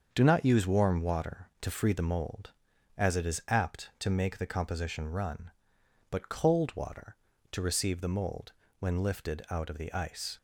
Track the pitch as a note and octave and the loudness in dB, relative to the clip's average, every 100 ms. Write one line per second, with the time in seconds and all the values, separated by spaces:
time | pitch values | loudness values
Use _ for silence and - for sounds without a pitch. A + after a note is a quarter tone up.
0 | _ - C3+ E3+ C3 A#2 F#2 G2 G2+ F2 | _ 4 6 6 6 4 6 4 4 2
1 | E2+ E2 D#2 - - _ - - A2 F#2 | 0 -2 -4 -12 -18 _ -8 0 0 2
2 | E2+ F2 D#2 - - _ _ _ _ - | 0 0 -4 -10 -18 _ _ _ _ 0
3 | G2 F2+ E2+ E2 - A#2 F2 - - _ | 2 2 -2 -4 0 0 0 -6 -18 _
4 | - F#2+ F#2+ - F2+ F#2 E2+ E2+ E2+ - | 0 0 0 -2 -4 -4 -4 -4 -4 -4
5 | D#2 F2 F#2+ C#2+ E2+ _ _ _ _ _ | -6 -4 -4 -8 -14 _ _ _ _ _
6 | _ F#2+ - - D#3+ E3+ D#3+ - C2+ - | _ -8 -6 2 2 4 0 -4 -8 -10
7 | - - _ _ _ - F2+ - G2+ F2 | -16 -20 _ _ _ -4 0 0 0 -2
8 | F2+ F#2+ F2+ E2 - _ _ _ F#2+ F2 | -2 -2 -2 -6 -12 _ _ _ 0 2
9 | G2 F#2+ - D#2 - E2+ D#2+ D#2+ D#2 F2+ | 0 -2 -4 -8 -4 -4 -4 -6 -6 -4
10 | - - - - | -6 -8 -10 -10